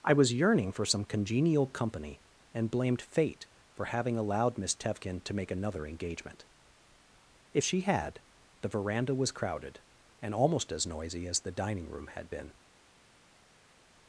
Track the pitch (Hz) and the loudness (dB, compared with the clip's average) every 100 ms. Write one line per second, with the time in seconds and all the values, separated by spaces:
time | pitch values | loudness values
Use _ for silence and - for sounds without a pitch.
0 | - 147 127 120 185 214 95 - 104 101 | 6 6 6 6 4 4 2 -2 0 0
1 | 104 107 104 117 165 147 135 - 113 85 | 0 -2 2 4 4 4 2 0 -2 -2
2 | 73 67 - - - 117 113 120 127 123 | -10 -12 -18 -20 -10 -2 0 2 2 0
3 | - - 147 - - - - - 101 120 | 2 2 2 -2 -20 -20 -20 -6 -2 0
4 | 123 117 104 104 120 123 92 - 113 104 | 0 0 2 2 2 2 -4 -2 -2 -2
5 | 95 90 - 101 92 92 104 95 76 80 | -4 -6 -4 -4 -2 -2 -4 -4 -8 -6
6 | 87 82 - - - - - - - - | -6 -6 -10 -18 -20 -20 -20 -20 -20 -20
7 | - - - - - 151 - 185 190 135 | -20 -20 -20 -20 -2 0 0 0 2 0
8 | 76 - - - - - 98 104 101 110 | 0 -10 -20 -20 -20 -8 -2 -2 0 0
9 | 123 131 127 - 101 76 71 - - - | 0 0 0 -2 -4 -4 -8 -16 -20 -20
10 | - - 104 104 143 156 - 80 85 78 | -20 -10 -6 2 2 2 -2 -4 -4 -4
11 | 82 87 87 87 98 90 101 101 78 71 | -6 -6 -4 -4 -4 -4 -4 -4 -6 -10
12 | 73 - 82 73 73 - - - - - | -10 -12 -10 -10 -10 -18 -20 -20 -20 -20
13 | - - _ - _ - _ - - - | -20 -20 _ -20 _ -20 _ -20 -20 -20